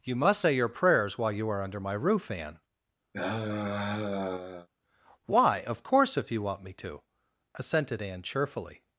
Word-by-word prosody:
"You 125 - -4
must 200 +11 +5
say 175 -7 +5
your 125 -3 +2
prayers 110 - +3
while 110 -2 0
you 110 +2 -3
are 100 -2 -2
under 100 +1 -7
my 100 +1 -4
roof, 185 - 0
Anne." 80 -5 -8 2.6
"Why, - - +5
of - - -7
course, 270 0 +4
if - - -3
you 115 -2 -2
want 100 -1 -4
me 95 0 -14
to," - - -11 0.5
assented 130 -9 -1
Anne 95 -2 -8
cheerfully. 140 +9 -5
110 Hz, 155 wpm, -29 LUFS, 100-145 Hz, 2.6 s, must